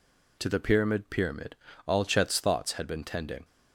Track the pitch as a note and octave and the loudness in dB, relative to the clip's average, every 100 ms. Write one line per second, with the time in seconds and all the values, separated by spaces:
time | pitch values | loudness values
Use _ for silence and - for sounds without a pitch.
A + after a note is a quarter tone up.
0 | _ _ _ _ F#2+ F#2+ - G#2+ G#2+ G#2+ | _ _ _ _ -2 -2 4 4 4 0
1 | - - F2 D2+ - - - - - G2 | -2 -2 -2 -4 -12 -16 -20 -12 0 0
2 | G2 G2+ F#2 - G2+ C#2+ - - D#2 D#2+ | 4 2 2 2 0 0 -2 -8 -6 -6
3 | - F2 D2+ C2 - _ _ | -6 -8 -8 -10 -14 _ _